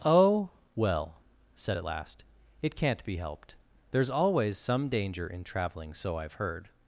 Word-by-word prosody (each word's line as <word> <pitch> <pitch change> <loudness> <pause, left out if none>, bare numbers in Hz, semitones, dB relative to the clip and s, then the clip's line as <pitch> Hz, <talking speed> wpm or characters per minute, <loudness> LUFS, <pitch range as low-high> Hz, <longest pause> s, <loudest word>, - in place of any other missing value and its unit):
"Oh, 190 +5 +8 0.3
well!" 85 -8 +1 0.4
said - - -1
at - - -5
last. - - -7 0.4
"It 155 0 -1
can't 140 -6 +1
be 95 - -4
helped. 80 -3 -9 0.3
There's 130 0 +3
always 135 - +3
some 125 +5 +2
danger 100 -8 -1
in 90 +2 -9
traveling 85 -4 -5
so 85 0 -2
I've 80 -2 -7
heard." - - -5
105 Hz, 155 wpm, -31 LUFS, 85-145 Hz, 0.4 s, Oh